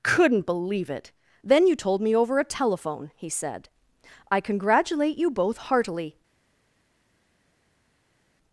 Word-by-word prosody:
"Couldn't 245 - +4
believe 175 0 -3
it 140 - -9 0.3
then 300 +7 +6
you 350 - +4
told 195 -5 -2
me 220 0 +1
over 235 +4 +2
a - - +3
telephone," 160 - -4
he 170 - -12
said. 155 - -6 0.6
"I 195 0 +3
congratulate 295 - +1
you 340 +2 0
both 205 -1 -1
heartily. 170 - -2
215 Hz, 120 wpm, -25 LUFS, 180-275 Hz, 0.6 s, then